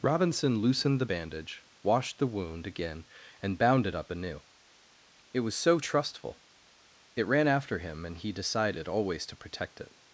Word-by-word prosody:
Robinson 155 - +3
loosened 130 +3 +4
the 130 - +1
bandage, 80 -7 -5 0.2
washed 125 +1 +2
the 140 - +3
wound 85 -7 -6
again 80 -2 -6 0.4
and 100 -2 -2
bound 125 +1 +6
it 95 -2 -2
up 90 - -5
anew. 85 -5 -7 0.9
It 125 - +1
was 110 -3 -1
so 170 0 +5
trustful. 145 -1 -2 0.7
It - - 0
ran 145 +4 +5
after 140 -7 +2
him 80 -1 -9
and 85 0 -10
he 105 +5 -5
decided 100 -3 -1
always 105 -3 -1
to - - -11
protect - - -9
it. - - -15
110 Hz, 165 wpm, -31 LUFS, 85-135 Hz, 0.9 s, bound